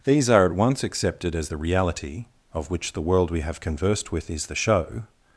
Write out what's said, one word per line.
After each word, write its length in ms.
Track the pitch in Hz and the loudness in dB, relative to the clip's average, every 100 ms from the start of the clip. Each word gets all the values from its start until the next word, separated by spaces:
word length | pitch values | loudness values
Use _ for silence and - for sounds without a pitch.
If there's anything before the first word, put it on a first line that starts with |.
These 280 | - 147 123 | 4 4 6
are 140 | 110 | 6
at 80 | 92 | 6
once 300 | 92 117 135 | 4 0 0
accepted 520 | 117 - 95 - 87 | -4 -2 -2 -2 -4
as 140 | 82 76 | -4 -6
the 100 | 78 | -4
reality, 680 | 82 92 90 - 71 85 117 _ _ | 0 2 0 -2 -10 -12 -14 _ _
of 180 | 87 71 | -8 -4
which 220 | 87 - | -6 -4
the 80 | - | -4
world 300 | 80 92 - | 2 4 4
we 100 | 85 | 0
have 180 | 78 80 | -4 -6
conversed 540 | - 78 95 104 - | -6 -2 0 0 -2
with 180 | 82 - | -6 -4
is 160 | 80 - | -8 -6
the 80 | |
show. 500 | - - 98 78 113 107 _ _ | -4 0 0 0 -10 -14 _ _